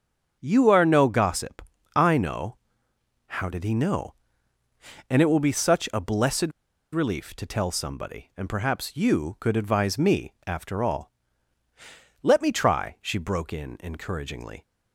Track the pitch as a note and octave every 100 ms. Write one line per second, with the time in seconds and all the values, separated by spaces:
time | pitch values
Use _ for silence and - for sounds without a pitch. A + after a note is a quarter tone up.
0 | _ _ _ _ C#3 A#3 A#3+ F#3+ E3 D#3
1 | C3+ A2 G2 - - - - _ _ -
2 | E3+ D3+ E2 A#1 F#2+ - _ _ _ _
3 | _ _ _ - F#2 F2 G2+ A2 E3 A#2
4 | - _ _ _ _ _ _ _ - -
5 | _ B2+ D#3+ D#3 D3 - - E3+ - G#2+
6 | F2+ G#2+ B2+ - D#3+ - _ _ _ D#3
7 | C#3+ D#2 - - - A2 F#2 - D2 C2+
8 | - - - - G2 G#2 B2 - - C#3
9 | A#3 B2+ D2+ - A#2 A2 G#2 G#2 G2+ -
10 | F#3 A2+ - _ - F2 - G2 A#2 D2
11 | - _ _ _ _ _ _ _ - -
12 | _ _ C#3+ D4 D#4 - A#2 C#2+ G1+ -
13 | - G#2 E2 F#2 D#2 D#2+ C#2 A#1 F2+ D#2
14 | - E2+ C#2+ C2 A1+ G#1+ _ _ _